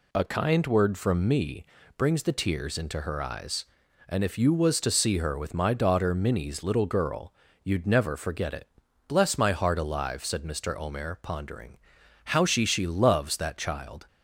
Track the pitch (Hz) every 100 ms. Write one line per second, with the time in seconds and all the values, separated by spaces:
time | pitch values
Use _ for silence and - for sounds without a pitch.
0 | _ - - - 151 165 160 110 104 98
1 | 104 87 98 143 76 95 - - - -
2 | 139 160 - - 101 76 71 85 80 78
3 | 78 73 67 57 - - - _ _ _
4 | - 95 98 - 127 165 165 156 - -
5 | 113 92 80 69 76 87 92 120 98 92
6 | 90 90 107 113 71 73 90 110 98 101
7 | 85 - - _ _ _ 98 98 87 120
8 | 95 73 - 87 82 - - _ _ _
9 | _ 160 196 - 107 87 90 82 76 73
10 | 67 65 - 78 78 76 - 73 76 71
11 | 78 82 - 78 71 - 60 - _ _
12 | _ _ - 156 180 - 107 - 87 85
13 | 123 82 71 - 80 - - 71 64 82
14 | - _